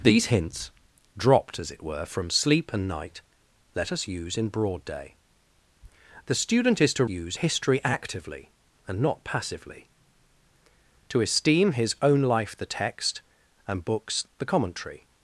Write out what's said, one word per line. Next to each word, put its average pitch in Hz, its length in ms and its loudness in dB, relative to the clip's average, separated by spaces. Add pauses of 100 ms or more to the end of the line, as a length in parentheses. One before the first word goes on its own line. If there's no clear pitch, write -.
These 117 240 8
hints, 87 440 0 (460)
dropped 117 420 4
as 82 140 -8
it - 100 -16
were 76 220 -4
from 87 260 -6
sleep 156 420 2
and 95 140 -2
night, 82 340 -8 (540)
let 87 160 -4
us 175 160 -6
use 87 300 -6
in 110 120 -2
broad 98 360 -4
day. 69 320 -12 (1080)
The 135 80 0
student 240 460 2
is 143 140 4
to 131 120 2
use 90 300 -6
history - 500 0
actively 85 640 -6 (380)
and 95 140 -4
not 147 220 -2
passively; - 680 -8 (1200)
to 123 100 2
esteem 156 540 4
his 117 260 0
own 143 220 4
life 113 340 0
the 98 100 -8
text, - 560 -6 (460)
and 92 160 -4
books - 420 -4 (120)
the 135 80 -4
commentary. 90 600 -2 (180)